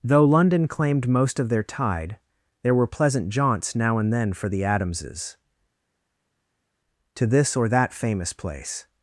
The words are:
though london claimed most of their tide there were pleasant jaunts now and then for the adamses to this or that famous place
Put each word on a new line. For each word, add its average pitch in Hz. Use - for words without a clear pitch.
though 147
london 165
claimed 143
most 127
of 120
their 110
tide 95
there 123
were 123
pleasant 131
jaunts 120
now 113
and 107
then 113
for 101
the 95
adamses 92
to 123
this 135
or 120
that 127
famous 101
place -